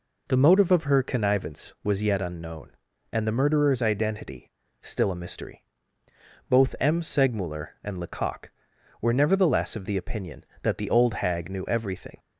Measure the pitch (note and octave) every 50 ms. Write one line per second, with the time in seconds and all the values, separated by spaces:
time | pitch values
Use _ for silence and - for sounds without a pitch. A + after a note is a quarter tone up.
0 | _ _ _ _ _ - C3+ C3 C3+ D#3 F#3 F#3+ G3 E3+ F#3 D#3+ - C#3+ C#3 C3+
1 | B2+ - - A#2 G#2+ G2+ G#2 G2+ - E2+ D2 - - - - _ _ G#2 G2+ G2
2 | G#2+ G#2 G2+ F#2+ F#2+ F2 F2+ E2+ E2 E2 E2 D#2 A#1 - _ _ _ _ _ _
3 | _ _ - A2+ G#2+ A2 G#2+ B2 C#3 D3+ D#3 D3 D3 C#3+ C3+ B2 B2 A2 G#2+ G2
4 | G#2+ G#2+ G#2+ G#2 - - C2+ B1 - _ _ _ _ _ _ _ - - - -
5 | A2+ G2 F2+ F2 F2 E2+ - - C2+ G#1+ - _ _ _ _ _ _ _ _ _
6 | _ _ _ _ _ - - - _ _ B2+ C3 C3+ - - - - C#3 D#3+ F3
7 | E3 - - D3 C3+ C3 A#2 G#2+ F#2 D#2+ D2+ D#2 D2+ - _ _ - G2+ G2 F2
8 | F2 - - - A#2 D2+ - - - - _ _ _ _ _ _ _ _ _ _
9 | - A#2 A#2 C3 D3 D3+ F#3+ F#3+ F#3+ D#3 A2+ E2+ F2 - - G#2+ F#2+ G#2 G2+ F#2+
10 | - - - G#2+ F#2+ E2+ C2+ C#2 - _ _ - - A2+ G2 - G#2+ - F#2+ A#2+
11 | B2 A#2+ A2 - - F2+ F2 E2+ E2+ F#2 F#2+ F#2+ F#2 - G#2 A#2 A2+ G2+ F#2 -
12 | - - - _ _ _ _